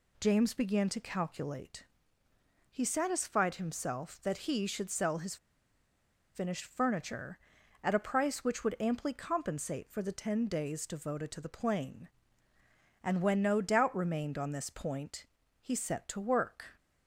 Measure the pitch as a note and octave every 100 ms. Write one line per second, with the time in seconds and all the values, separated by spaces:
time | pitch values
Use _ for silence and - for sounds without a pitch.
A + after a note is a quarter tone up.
0 | _ _ G#3+ G#3 A#3 - G#3 G#3 G3 A3
1 | - F#3+ E3 - C#3+ C#3 - - - _
2 | _ _ _ _ _ _ _ - A#3+ D#4
3 | F4+ F4 - G#3+ F#3 - F3 - - B2+
4 | D#3+ - G3 F#3+ - B3 G3 - F#3+ -
5 | E3+ D#3+ F#3 - _ _ _ _ _ _
6 | _ _ _ - F3+ F3+ - - C4 F#3+
7 | - - - - _ _ _ _ - G#3
8 | - C4 C#4+ - B3 A#3+ G#3 - A3 B3
9 | C#4+ B3+ - E4+ A#3 D3+ - C3+ - -
10 | G3 G3 A3 G#3+ A#3 E3 D3 D#3+ - D#3
11 | D3 D3 D3+ - D#3 - A#3 G3+ C3 -
12 | F3 _ _ _ _ _ _ _ _ _
13 | F#3 F#3 G3 G3 G3+ G#3 G3 G#3+ C4 F#3
14 | F3 D#3+ D3+ C#3+ C#3+ C#3+ - - D#3+ C3+
15 | D3+ - - _ _ _ - B3 - D#3
16 | - G3+ G3+ B3+ D3+ - - - _ _